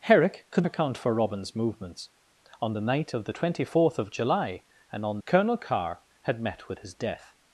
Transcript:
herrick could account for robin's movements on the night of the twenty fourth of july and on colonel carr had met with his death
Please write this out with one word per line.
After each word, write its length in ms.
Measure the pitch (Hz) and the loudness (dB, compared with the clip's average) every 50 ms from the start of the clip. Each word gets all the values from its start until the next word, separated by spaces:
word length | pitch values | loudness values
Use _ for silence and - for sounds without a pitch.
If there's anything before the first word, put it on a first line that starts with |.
| - | 8
herrick 420 | - 226 175 147 190 - - _ _ | 8 8 8 8 4 0 -4 _ _
could 160 | - 190 170 | 0 2 2
account 320 | 170 - - 160 139 117 | 2 0 0 -2 -2 -2
for 180 | - - 123 113 | -2 0 0 2
robin's 400 | 113 110 104 101 98 95 - - | 2 2 0 0 -6 -8 -8 -4
movements 560 | 113 113 117 107 - 98 90 82 - - - _ _ _ _ _ _ _ _ - _ | -2 -2 -2 -4 -6 -12 -14 -12 -16 -18 -20 _ _ _ _ _ _ _ _ -8 _
on 100 | - 110 | -4 -4
the 80 | 107 107 | -2 -2
night 340 | 104 117 131 147 160 - | -2 0 0 -2 -2 -4
of 120 | - 120 104 | -6 -6 -4
the 80 | - | -6
twenty 320 | 110 - - 175 170 - 135 | -4 -2 -2 -2 -2 -2 -4
fourth 340 | - - 165 165 151 - - | 0 2 4 4 4 2 0
of 120 | 110 101 | -6 -6
july 520 | - - 117 127 165 202 165 104 92 92 _ _ _ _ _ _ | -4 -4 0 0 0 0 0 -4 -6 -10 _ _ _ _ _ _
and 120 | - 110 107 | -8 -6 -4
on 140 | 107 104 104 - | -4 -4 -4 -2
colonel 320 | - - 185 202 226 240 226 | 2 2 2 4 2 -2 -4
carr 440 | - - 127 101 87 82 87 - _ _ _ _ | -2 -2 -2 -2 0 -4 -6 -10 _ _ _ _
had 180 | _ - 127 113 | _ -4 -4 -2
met 280 | 113 107 92 - - - | -4 -6 -6 -8 -12 -12
with 100 | 95 - | -12 -12
his 160 | - 95 - | -12 -18 -10
death 400 | _ 123 107 87 - - - _ _ _ _ | _ -6 -6 -6 -8 -12 -20 _ _ _ _